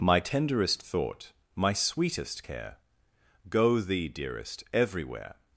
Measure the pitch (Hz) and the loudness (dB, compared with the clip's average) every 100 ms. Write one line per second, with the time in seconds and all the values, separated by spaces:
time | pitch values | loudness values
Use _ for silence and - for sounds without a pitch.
0 | 90 90 - 139 151 123 90 - - 90 | 6 4 4 -2 0 2 0 -2 -2 -2
1 | 62 - - _ _ - 98 101 - - | -2 -6 -18 _ _ 0 0 2 -2 0
2 | 175 - 69 - - 64 53 - _ _ | -2 -2 -8 -10 -10 -10 -10 -16 _ _
3 | _ _ _ _ 92 110 117 120 92 92 | _ _ _ _ -2 4 6 4 2 -2
4 | 80 - 67 58 - - - 110 120 92 | -2 -6 -6 -6 -10 -14 -4 0 0 -2
5 | 65 58 50 - _ | -6 -10 -12 -18 _